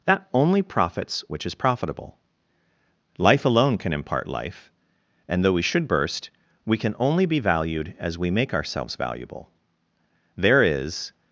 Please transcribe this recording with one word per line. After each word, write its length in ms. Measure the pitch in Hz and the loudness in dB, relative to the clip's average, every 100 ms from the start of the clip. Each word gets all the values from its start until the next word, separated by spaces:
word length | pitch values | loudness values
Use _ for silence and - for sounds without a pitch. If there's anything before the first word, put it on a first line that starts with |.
That 220 | - 190 _ | 2 0 _
only 280 | 127 156 196 | 2 4 2
profits 600 | 185 - 85 - - - - | 0 0 0 -2 -8 -10 -10
which 180 | 78 | -8
is 100 | 87 | -8
profitable. 600 | - 131 123 80 65 - _ _ _ _ _ _ _ _ _ _ - | -2 -2 0 -6 -6 -12 _ _ _ _ _ _ _ _ _ _ 2
Life 280 | 87 139 | 4 6
alone 320 | 135 117 139 107 | 4 4 4 0
can 160 | 92 | -2
impart 340 | 73 71 69 - | -4 -4 -6 -4
life; 440 | 60 62 - - _ _ _ _ _ - | -8 -8 -14 -20 _ _ _ _ _ -4
and 180 | 90 | 2
though 80 | 95 | 2
we 80 | 90 | 2
should 260 | 85 175 151 | 0 -2 0
burst 440 | 76 76 - - _ _ _ | 0 0 -6 -14 _ _ _
we 100 | - | -2
can 200 | 110 110 - | 0 0 0
only 280 | 131 170 185 | 0 2 0
be 120 | 156 | 0
valued 540 | 101 82 82 80 78 - | 0 0 0 -4 -6 -6
as 200 | 85 82 | -8 -4
we 120 | 90 | -2
make 220 | 98 135 | 0 0
ourselves 420 | 80 76 - 60 | -4 -4 -8 -8
valuable. 540 | - 64 60 62 - - _ _ _ _ _ _ _ _ - | -6 -6 -8 -12 -14 -18 _ _ _ _ _ _ _ _ 0
There 260 | 98 135 | 4 6
is 520 | 101 71 71 - - _ _ | 4 2 -4 -8 -14 _ _